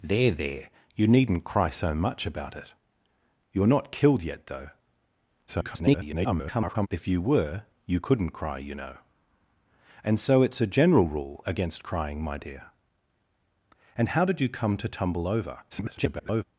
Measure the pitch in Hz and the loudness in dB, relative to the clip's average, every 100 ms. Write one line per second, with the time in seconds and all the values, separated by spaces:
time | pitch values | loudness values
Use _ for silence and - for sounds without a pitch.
0 | 82 107 127 80 73 67 - _ _ - | 0 2 2 2 -4 -6 -14 _ _ 0
1 | 107 127 123 87 - 104 85 - 85 76 | 6 6 4 0 0 0 0 0 -2 0
2 | 98 - - 73 69 76 - _ _ _ | -2 -4 -8 -8 -10 -12 -16 _ _ _
3 | _ _ _ _ _ 98 104 139 - - | _ _ _ _ _ 2 4 4 0 4
4 | 143 127 82 69 - 67 67 _ _ _ | 4 4 -2 -10 -12 -12 -12 _ _ _
5 | _ _ _ _ - 95 - - 85 139 | _ _ _ _ -8 -6 -6 0 2 2
6 | 76 78 90 80 73 117 - 113 101 90 | 0 -2 0 -2 -2 -4 -2 -2 -4 -4
7 | - 90 98 143 76 92 - _ - 90 | -2 -2 2 0 0 -6 -12 _ -4 -2
8 | - 127 82 - 78 67 69 71 67 65 | 2 0 0 -4 -8 -8 -10 -12 -12 -16
9 | _ _ _ _ _ _ _ _ _ - | _ _ _ _ _ _ _ _ _ -8
10 | 107 110 - 131 131 - 107 131 170 147 | -2 0 4 6 4 2 0 4 6 6
11 | 85 73 69 73 - 90 87 - - 87 | 4 0 -8 -8 -6 -2 -2 -4 -6 -4
12 | 76 73 78 71 71 67 - _ _ _ | -4 -4 -6 -6 -10 -14 -18 _ _ _
13 | _ _ _ _ _ _ _ _ _ - | _ _ _ _ _ _ _ _ _ -4
14 | 110 160 185 156 131 - 110 101 107 - | -2 0 0 0 -2 0 -2 0 -4 -4
15 | 92 85 85 113 90 62 _ - 104 - | -2 -2 -2 -2 -4 -12 _ -10 -10 -2
16 | 139 - - 110 - | -4 -4 -4 -4 -4